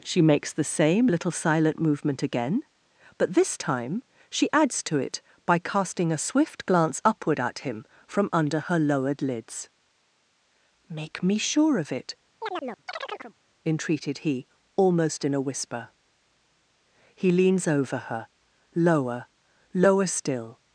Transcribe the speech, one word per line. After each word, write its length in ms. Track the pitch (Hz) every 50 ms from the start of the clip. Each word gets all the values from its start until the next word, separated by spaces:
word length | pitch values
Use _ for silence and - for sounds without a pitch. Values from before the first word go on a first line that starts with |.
| -
She 180 | - - 180
makes 320 | 160 156 147 - - - -
the 100 | - 143
same 440 | - - - 156 151 170 220 254
little 260 | 240 220 - - 180
silent 480 | 151 - - 170 156 165 156 156 151 -
movement 440 | 160 156 147 143 - 147 135 - 151
again, 380 | 135 - 127 117 127 190 277 - _ _ _ _ _ _ _ _ - _
but 160 | _ - - 196
this 240 | 320 381 - -
time 460 | - - - 139 123 117 123 170 240 _ _ _ _ _ _
she 200 | - - 294 -
adds 300 | - 294 311 247 - - -
to 140 | - 165
it 240 | 139 123 - - - _ _ _ _ _
by 120 | - 175
casting 540 | 170 _ - - 202 190 - - - 175 160
a 60 | 165
swift 480 | 151 - - - 262 311 - - - -
glance 360 | - 185 170 165 160 190 - _
upward 360 | 220 220 _ - 170 151 135
at 200 | 123 117 - -
him 260 | - 143 113 110 - _ _ _ _
from 220 | _ - 202 202 -
under 280 | - 170 156 143 160 151
her 180 | 135 - 175 165
lowered 420 | 151 143 147 139 131 139 143 -
lids. 460 | 147 131 123 113 110 - - - - _ _ _ _ _ _ _ _ _ _ _ _ _ _ _ _ _ _ _ _ _ _ _ _
"Make 340 | _ 165 151 156 151 - -
me 160 | - 180 202
sure 400 | 220 - - - 302 311 320 277
of 140 | 196 147 -
it," 240 | 143 123 - - - _ _ _ _ _ 440 427 370 339 294 247 202 _ _ - - 640 554 - 415 - - 226 _ _ _ _ _ _ _
entreated 520 | 160 160 156 - - 156 143 - 151 135 -
he 280 | - 165 135 123 - _ _ _ _ _ _
almost 460 | - 196 185 180 165 160 151 - -
in 120 | - 143 139
a 60 | 139
whisper. 480 | 131 139 131 - - _ - 120 113 - _ _ _ _ _ _ _ _ _ _ _ _ _ _ _ _ _ _ _ _ _ _ _ _ _
He 160 | - 190 185
leans 360 | 175 180 185 190 190 185 -
over 320 | 180 151 143 135 - 139 123 - -
her, 200 | 123 113 110 _ _ _ _ _ _ _ _ _ _
lower, 520 | 170 170 175 165 147 131 123 120 123 120 _ _ _ _ _ _ _ _ _ -
lower 320 | 185 180 196 190 196 196
still. 540 | 170 - - _ - 135 120 113 113 120 _ _ _